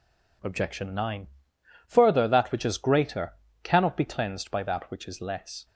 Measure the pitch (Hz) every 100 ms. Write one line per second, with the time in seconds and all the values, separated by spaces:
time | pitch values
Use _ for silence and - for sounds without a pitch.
0 | _ _ _ _ 101 95 90 - 95 98
1 | 113 104 95 - _ _ _ - _ -
2 | 233 139 113 123 - 120 120 101 127 143
3 | 143 104 85 _ _ _ - 175 180 -
4 | 156 - 107 95 - 101 98 90 - 95
5 | - 90 92 95 - - -